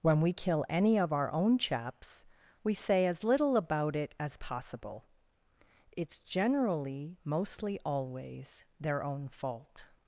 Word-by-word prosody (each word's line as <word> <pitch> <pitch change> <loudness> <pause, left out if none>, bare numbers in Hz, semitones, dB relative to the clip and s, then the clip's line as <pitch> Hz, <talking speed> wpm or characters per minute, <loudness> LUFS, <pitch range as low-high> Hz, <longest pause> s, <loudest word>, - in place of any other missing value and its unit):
When 160 -1 +6
we 170 +3 +4
kill 165 -5 0
any 210 +6 +5
of 175 -6 +2
our 145 -1 +1
own 210 +11 +4
chaps, 245 - -3 0.4
we 215 - +2
say 190 -2 +3
as 175 +2 -1
little 270 +1 +5
about 155 -5 +1
it 150 -1 -3
as 150 -1 -5
possible. 125 0 -9 0.8
It's 170 -3 -6
generally, 180 - 0
mostly 200 +6 -2
always, 130 - -5 0.2
their 145 -2 -1
own 140 -1 -5
fault. 130 -3 -9
160 Hz, 135 wpm, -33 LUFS, 145-200 Hz, 0.8 s, When